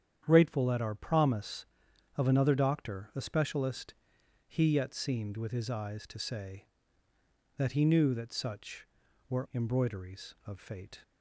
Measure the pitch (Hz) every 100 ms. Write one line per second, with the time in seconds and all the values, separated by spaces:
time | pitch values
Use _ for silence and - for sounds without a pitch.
0 | _ _ - 165 165 139 127 123 113 110
1 | - 160 147 110 - - - _ _ _
2 | _ - 131 131 139 135 135 147 - 95
3 | 95 139 - 160 147 147 131 123 - _
4 | _ _ _ _ _ - 160 143 131 -
5 | - 120 104 104 113 120 113 113 104 107
6 | - 110 - 113 98 98 _ _ _ _
7 | _ _ _ _ _ - 131 143 151 165
8 | 147 117 117 - 123 104 - - - _
9 | _ _ _ 127 - 123 113 127 123 98
10 | 92 95 - - - 101 - 101 95 -
11 | _ _